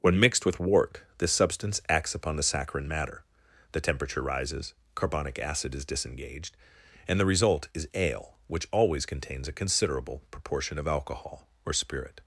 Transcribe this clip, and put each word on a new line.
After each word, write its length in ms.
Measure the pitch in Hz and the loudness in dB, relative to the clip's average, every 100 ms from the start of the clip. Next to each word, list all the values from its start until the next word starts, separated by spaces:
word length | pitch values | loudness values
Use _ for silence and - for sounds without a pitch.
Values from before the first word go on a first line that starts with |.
When 180 | 90 92 | 6 6
mixed 280 | 120 - 92 | 6 4 0
with 120 | - | 2
wort, 440 | 90 98 - - - - | 4 4 4 -4 -20 -4
this 120 | 87 | 0
substance 480 | - 90 - 101 - - | 4 4 2 -4 -4 0
acts 280 | 78 - | 0 0
upon 200 | 82 78 | -4 -2
the 60 | 76 | 0
saccharine 480 | 71 71 67 71 71 | 0 0 -2 -4 -4
matter; 380 | 78 71 - _ _ _ _ _ | -4 -4 -8 _ _ _ _ _
the 80 | 78 | -2
temperature 420 | - 69 67 - | 0 -2 -2 -4
rises, 500 | 67 67 65 69 - _ _ | -2 -2 -4 -6 -8 _ _
carbonic 460 | - 82 78 71 - | -4 -2 -2 -4 -6
acid 340 | 73 76 69 | -6 -4 -4
is 100 | 67 | -6
disengaged, 720 | 67 - - 64 69 67 82 _ - - - - - | -6 -6 -6 -10 -12 -12 -14 _ -20 -20 -20 -16 -2
and 100 | 92 | 2
the 80 | 95 | 4
result 420 | 92 107 78 - | 6 6 4 0
is 140 | 82 78 | -8 -6
ale, 420 | 92 87 50 - _ - | 0 0 -2 -10 _ -6
which 220 | 82 - | -6 0
always 360 | 104 110 73 | 4 4 4
contains 440 | - 69 - 67 69 | -4 -6 -6 -8 -8
a 60 | |
considerable 680 | - 95 - 90 67 64 64 - | -6 -2 2 2 0 -6 -12 -12
proportion 480 | - - 73 - 73 | -16 -4 -4 -2 -4
of 80 | 73 | 0
alcohol, 640 | 73 71 71 - - _ _ | -2 -2 -10 -10 -16 _ _
or 100 | - | -4
spirit. 480 | - - 69 64 - | -4 -2 -6 -8 -14